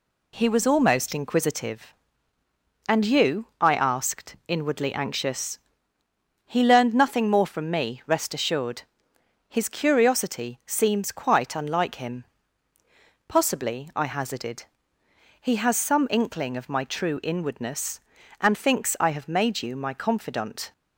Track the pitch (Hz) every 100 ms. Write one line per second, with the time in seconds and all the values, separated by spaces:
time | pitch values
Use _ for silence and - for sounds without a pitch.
0 | _ _ _ - 233 226 247 294 226 127
1 | - 147 143 165 151 - 117 110 - _
2 | _ _ _ _ _ _ _ _ - 220
3 | 214 277 214 175 226 _ 165 147 135 127
4 | - - - - - 170 151 143 139 -
5 | 139 - 139 127 - - _ _ _ _
6 | _ _ _ _ _ 247 247 247 247 233
7 | 269 247 220 208 190 - 156 170 117 127
8 | - 160 - 143 - 156 120 120 - _
9 | _ _ _ _ _ 233 220 - 294 277
10 | 233 254 196 - 120 123 - - 220 208
11 | 196 - - 175 123 160 147 165 175 -
12 | 123 123 - _ _ _ _ _ _ _
13 | _ _ _ 330 - 147 120 120 147 -
14 | 143 139 131 127 117 120 - _ _ _
15 | _ _ _ _ - 220 240 226 - 294
16 | 285 220 226 165 131 127 127 135 135 -
17 | 175 143 - 175 151 - 120 147 - -
18 | _ _ - - 208 208 277 262 - -
19 | 165 147 147 175 233 - 117 131 135 131
20 | - 226 - 123 107 - - _ _